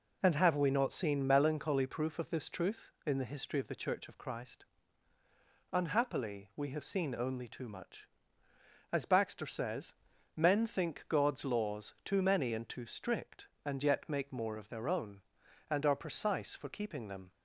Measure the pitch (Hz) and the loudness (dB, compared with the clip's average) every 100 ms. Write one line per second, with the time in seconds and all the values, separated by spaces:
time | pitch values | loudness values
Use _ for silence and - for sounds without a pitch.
0 | _ _ 185 151 175 147 143 139 135 - | _ _ 2 6 4 6 4 4 2 2
1 | 160 143 135 139 156 156 160 135 131 - | 0 2 6 6 6 2 0 0 0 0
2 | 156 - - 160 - - 175 220 - _ | -2 -2 -4 -4 -4 -2 -2 -2 -14 _
3 | - 135 120 143 - 143 131 - - - | -2 -2 -2 -6 -2 -2 -2 -6 -4 -4
4 | - - - 117 120 - - _ _ _ | -8 -10 -8 -8 -8 -16 -20 _ _ _
5 | _ _ _ _ _ _ _ 180 175 196 | _ _ _ _ _ _ _ -4 0 0
6 | 254 156 110 101 101 - 143 143 - 196 | 0 -2 -4 -6 -12 -6 -4 -4 -4 -4
7 | 156 120 131 127 123 - 120 101 - - | -2 -2 -2 -4 -8 -10 -10 -10 -12 -18
8 | - _ _ _ _ _ - - _ 170 | -20 _ _ _ _ _ -20 -20 _ -4
9 | - 190 196 - 156 - 117 117 - _ | 4 4 4 -4 -6 -4 -2 -4 -8 _
10 | _ _ _ - 165 208 226 - 170 - | _ _ _ 2 4 4 2 0 -2 -4
11 | - 156 143 139 139 120 107 104 - - | 0 4 4 2 0 0 0 -2 -8 -12
12 | - 196 185 196 127 113 113 - 120 - | -2 2 4 2 2 -2 -4 -10 -10 -8
13 | - 202 - - - _ 147 139 143 135 | -2 -4 -4 -18 -20 _ -6 0 2 2
14 | - 143 139 127 113 107 104 113 120 175 | 0 -4 -4 -4 -4 -4 -8 -6 0 -2
15 | 107 98 _ _ _ - _ 147 143 139 | -2 -12 _ _ _ -20 _ 0 2 2
16 | 165 - 214 156 104 - - - 208 139 | -2 -2 0 0 -2 -8 -8 -6 -6 -6
17 | 107 95 92 _ | -6 -8 -10 _